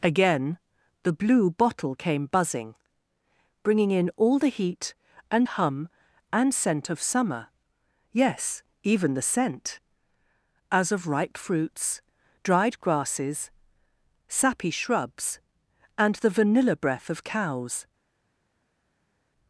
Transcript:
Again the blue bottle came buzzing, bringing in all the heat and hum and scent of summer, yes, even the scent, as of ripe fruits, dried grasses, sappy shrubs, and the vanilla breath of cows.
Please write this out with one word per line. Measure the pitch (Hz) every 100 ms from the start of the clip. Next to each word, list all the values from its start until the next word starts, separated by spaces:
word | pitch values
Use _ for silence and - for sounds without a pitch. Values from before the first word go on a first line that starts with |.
Again | 180 156 190 147 139 170 _ _ _ _
the | -
blue | 151 214 254 185
bottle | 165 233 - 143
came | 131 175 147 143
buzzing, | 185 170 127 110 110 _ _ _ _ _ _ _ _
bringing | 208 214 202
in | 190 175 -
all | 220 269
the | 294
heat | - 180 180 - - _ - _
and | 226
hum | 247 - 165 135 160 _ _ _ _
and | 214 269
scent | - 196 151 -
of | 165
summer, | - 254 226 117 - _ _ _ _ _ _
yes, | 226 247 - - - _ _
even | 202 214 156
the | 131
scent, | - 240 247 131 - - _ _ _ _ _ _ _ _ _
as | 185 180
of | 208 170
ripe | 143 190 -
fruits, | - 170 160 - - - _ _ _ _
dried | - 180 226 -
grasses, | 190 151 135 - 139 151 - _ _ _ _ _ _ _ _
sappy | - 269 240 175
shrubs, | - - 220 127 - - - _ _ _ _ _ -
and | 214
the | 208 220
vanilla | 185 208 233 254
breath | 160 143 127 -
of | 160
cows. | - 220 180 131 123 - - _ _ _ _ _ _ _ _ _ _ _ _ _ _ _